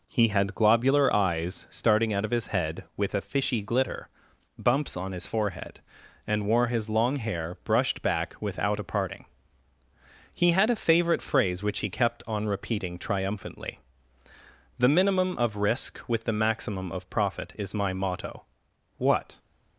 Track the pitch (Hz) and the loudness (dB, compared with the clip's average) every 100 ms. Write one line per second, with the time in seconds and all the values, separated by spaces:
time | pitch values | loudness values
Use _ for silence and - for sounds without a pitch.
0 | _ - 113 98 98 - 107 117 127 143 | _ 2 4 4 0 2 4 4 4 2
1 | 139 104 95 82 85 - - - 117 107 | 2 2 2 0 -2 -4 -8 0 2 4
2 | 113 101 104 120 - 95 80 85 - - | 2 0 0 -2 0 -2 -2 -4 -10 -4
3 | 101 101 - 139 - 113 101 120 131 - | -2 -2 -2 -4 -2 -4 0 0 0 -6
4 | - _ _ _ _ - 101 135 147 90 | -12 _ _ _ _ -2 0 0 -2 -4
5 | 95 92 - 113 104 85 - - _ - | -4 -4 -2 -2 -2 -4 -12 -14 _ -20
6 | - - - 107 101 117 120 117 107 110 | -20 -16 -4 -2 2 2 2 0 0 2
7 | 120 143 107 85 82 92 - 110 135 - | 2 0 -2 -2 -4 -8 0 2 2 -2
8 | 101 85 85 - 104 90 101 104 98 107 | 0 0 -4 -4 -6 -2 -2 -2 -2 -2
9 | 95 - - _ _ _ _ _ _ _ | -2 -6 -16 _ _ _ _ _ _ _
10 | - - - - 175 170 220 233 - 165 | -20 -20 -20 0 2 4 2 0 2 2
11 | 170 165 - 139 98 90 104 - 104 - | 2 -2 2 2 2 0 -2 -2 -6 0
12 | 120 - - 107 107 101 - 104 90 87 | 0 0 -4 -2 0 -2 -2 -2 -2 -8
13 | - 98 95 104 87 - - - _ _ | -2 -2 0 -4 -6 -8 -10 -10 _ _
14 | _ _ - - - - _ - 123 156 | _ _ -20 -20 -20 -20 _ 2 4 4
15 | 202 190 185 - 120 104 101 120 - - | 4 2 0 0 -2 2 0 0 -4 -10
16 | - 113 - 107 110 110 - 95 95 92 | -2 -2 0 0 0 0 -4 -4 -4 -6
17 | - - 101 - 87 - 98 104 98 95 | -4 0 0 -2 -10 -6 -4 0 0 0
18 | 95 90 - - _ _ _ _ _ _ | -2 -2 -8 -10 _ _ _ _ _ _
19 | 131 110 - - _ _ _ | 0 0 -2 -20 _ _ _